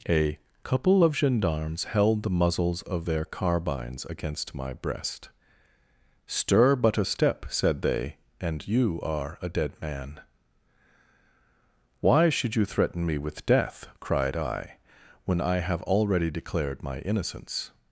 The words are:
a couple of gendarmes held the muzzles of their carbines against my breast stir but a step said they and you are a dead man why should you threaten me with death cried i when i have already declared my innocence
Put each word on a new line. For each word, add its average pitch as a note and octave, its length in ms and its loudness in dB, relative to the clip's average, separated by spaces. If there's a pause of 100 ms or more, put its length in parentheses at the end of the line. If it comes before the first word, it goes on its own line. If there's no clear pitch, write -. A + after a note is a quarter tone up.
a D#2 300 2 (240)
couple F#3 400 4
of D#3 120 4
gendarmes E2 680 0
held G#2+ 380 2
the G#2 80 -2
muzzles F2 540 2
of E2 220 -4
their D#2+ 200 0
carbines D2 840 -2
against D#2 480 -6
my C2+ 180 -4
breast - 580 -8 (960)
stir B2 500 4
but A#2 220 2
a G2+ 60 2
step - 440 -2
said E2 340 0
they C2 360 -2 (220)
and D#2+ 280 -4
you G#2+ 340 0
are D2+ 400 -4
a F2+ 60 -4
dead D#2 240 -2 (100)
man C#2+ 380 -8 (1800)
why D3+ 300 6
should A#2 240 -2
you A2 100 4
threaten F2 420 0
me D#2 120 0
with D2 280 -6
death - 420 0 (100)
cried C#2 380 -2
i G#1+ 420 -6 (460)
when F2 160 0
i F2+ 180 0
have F2 240 -2
already F#2+ 480 2
declared D2+ 520 -4
my C2+ 180 -6
innocence - 720 -6 (200)